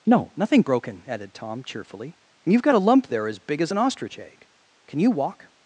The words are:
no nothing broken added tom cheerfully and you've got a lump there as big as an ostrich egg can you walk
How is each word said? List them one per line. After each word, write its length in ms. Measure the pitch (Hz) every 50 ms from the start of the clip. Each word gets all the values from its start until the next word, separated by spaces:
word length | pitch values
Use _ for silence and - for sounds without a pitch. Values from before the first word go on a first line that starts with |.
| _
no 260 | 220 240 233 160 - _
nothing 280 | 151 196 - 311 254 165
broken 400 | 139 127 120 - 123 101 90 -
added 260 | 135 120 104 101 98 _
tom 300 | - 120 110 110 127 131
cheerfully 520 | - - 113 - - - 98 113 151 - _ _ _ _ _ _
and 100 | 160 202
you've 100 | 247 -
got 120 | 302
a 60 | 269 208
lump 280 | 185 214 247 269 247
there 200 | - 123 110 107
as 120 | 107 110 -
big 220 | _ - 151 147
as 120 | 170 156
an 60 | 196
ostrich 420 | 202 240 269 - - 123 104 - -
egg 280 | 98 - _ _ - _ _ _ _ _ _ _ _
can 120 | - - 143
you 100 | 190 254
walk 360 | 214 139 135 170 196 _ - _ _ _ _